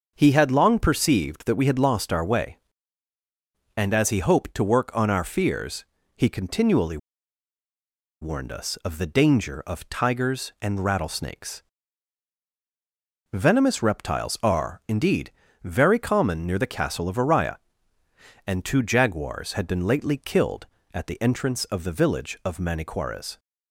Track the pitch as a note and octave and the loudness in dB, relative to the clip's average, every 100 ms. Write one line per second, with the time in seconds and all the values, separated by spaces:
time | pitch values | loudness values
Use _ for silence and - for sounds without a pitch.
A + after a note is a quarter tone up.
0 | _ _ D3 C#3 C#3+ C3 F#3+ A#3 - C#3+ | _ _ 6 6 4 4 4 4 2 2
1 | - A#2 C#2+ D2+ - A2+ C3+ B2+ C3+ G#2+ | 2 2 0 -6 -2 2 2 2 2 0
2 | - E2+ E2+ A2+ C2 - _ _ _ _ | -2 -2 0 -2 -2 -12 _ _ _ _
3 | _ _ _ _ _ _ _ - G2+ G#2+ | _ _ _ _ _ _ _ -4 0 2
4 | A2 G2+ F2 F3+ - - G2+ B2 A#2+ A2+ | 2 0 2 2 0 -2 2 2 0 0
5 | G#2+ F#2+ E2+ - F3+ B1 B1 - - _ | 2 0 0 -2 0 -2 -8 -12 -14 _
6 | _ _ B2 - F#2 - A3+ D#3 E2 D#2 | _ _ 0 0 -6 0 2 2 0 -4
7 | _ _ _ _ _ _ _ _ _ _ | _ _ _ _ _ _ _ _ _ _
8 | _ _ D#2+ D2 B1+ - - - F#2 D#2 | _ _ -8 -8 -8 -10 -10 -8 -8 -4
9 | F2 C3+ D3+ C3 D#2+ C#2 - F2+ - - | 0 4 6 4 2 -10 -8 -10 -10 -2
10 | A#2+ B2 B2+ C3 - _ G#2 G2 F#2+ G2 | -2 0 -2 -4 -10 _ -4 0 0 -2
11 | D#2 - C#2+ - - - _ _ _ _ | -4 -8 -8 -10 -14 -14 _ _ _ _
12 | _ _ _ _ _ _ _ _ _ _ | _ _ _ _ _ _ _ _ _ _
13 | _ _ _ G2 C3 B3 C4+ - A2 G2+ | _ _ _ 2 4 4 2 2 0 0
14 | - C2+ A1+ - A2+ E2+ B1 - - G#2+ | -4 -4 -4 -2 0 0 -2 -10 -4 0
15 | F3 B2 C2 _ _ _ - F2 D#3 A#3 | 0 0 -4 _ _ _ -4 2 4 4
16 | - G#3 B2+ E2 E2+ F#2+ B2 - C#2+ - | 2 2 2 0 -2 -2 -2 -4 -4 -2
17 | A2 G2+ C3 D#3 C2+ - _ _ _ _ | -4 -2 2 2 0 -6 _ _ _ _
18 | _ _ - _ - F#2 - C#3 A2 A#2 | _ _ -20 _ -4 -4 0 0 2 2
19 | B2+ E2 C#2 - - - F2 F2+ F2+ C#3+ | 2 -2 -8 -8 -8 -6 -2 -2 0 0
20 | D3+ C#3+ - F#3+ C3 - - _ _ - | 0 -4 0 0 0 -4 -14 _ _ -10
21 | - - A#2 B2 C3 B2 - G2 F2 D#2+ | -8 0 0 0 -2 -4 -4 -4 -4 0
22 | E3+ C#2 C2+ - - E2+ F2 D#2+ D#2+ G2 | 0 0 -8 -8 -8 -4 -4 -4 -4 -6
23 | C2 G#1 - - _ _ _ | -6 -8 -12 -16 _ _ _